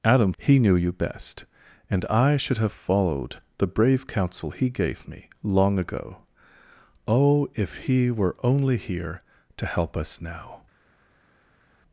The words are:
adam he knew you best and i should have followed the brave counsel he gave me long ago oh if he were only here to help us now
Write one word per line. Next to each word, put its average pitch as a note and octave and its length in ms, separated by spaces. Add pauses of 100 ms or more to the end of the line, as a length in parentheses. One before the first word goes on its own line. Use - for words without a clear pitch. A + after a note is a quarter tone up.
adam A2+ 340
he C#3 220
knew G#2 160
you F2 180
best - 520 (440)
and F#2 160
i C3+ 320
should C3 220
have A2 140
followed F2 680 (160)
the G2 100
brave B2+ 400
counsel F2 440
he B2+ 180
gave F2 400
me - 200 (140)
long G2 360
ago - 400 (880)
oh C#3+ 480
if - 300
he B2+ 260
were G#2 320
only C3+ 340
here E2+ 460 (340)
to - 80
help F2 320
us - 240
now E2 400 (1300)